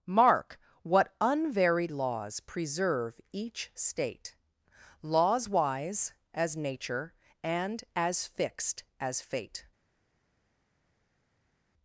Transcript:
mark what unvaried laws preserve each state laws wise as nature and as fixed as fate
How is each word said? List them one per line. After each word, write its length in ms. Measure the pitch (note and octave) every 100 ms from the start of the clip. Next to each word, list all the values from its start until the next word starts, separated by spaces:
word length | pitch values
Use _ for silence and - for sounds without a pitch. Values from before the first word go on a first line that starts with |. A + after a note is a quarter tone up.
mark 540 | - G3 B3 C3+ - - _ _
what 300 | E3 F#3+ - _
unvaried 680 | A3+ D4 D#4+ G3+ F3+ E3+ E3+
laws 500 | C#3+ C3 A#2 G#2 -
preserve 800 | - F3 D#3+ D3+ F#3+ C3+ A#2 - _
each 380 | G3 A3+ - -
state 600 | - - - C3 - - _ _ _ _ _ - _
laws 460 | D#3 D#3+ F3 B3 A3
wise 640 | F#3+ C#3+ C3+ D#3+ G3+ - _ _
as 240 | - E3 D#3
nature 560 | D3 C3 - B2 E3 _ _ _
and 420 | D#3+ E3+ F#3 A3+ - F3+
as 300 | E3+ F3+ -
fixed 580 | - D3 - - - - _
as 220 | C3 B2+
fate 440 | - C3 G2 - - _ _ _ _ _ _ _ _ _ _ _ _ _ _ _ _ _ _ _ _ _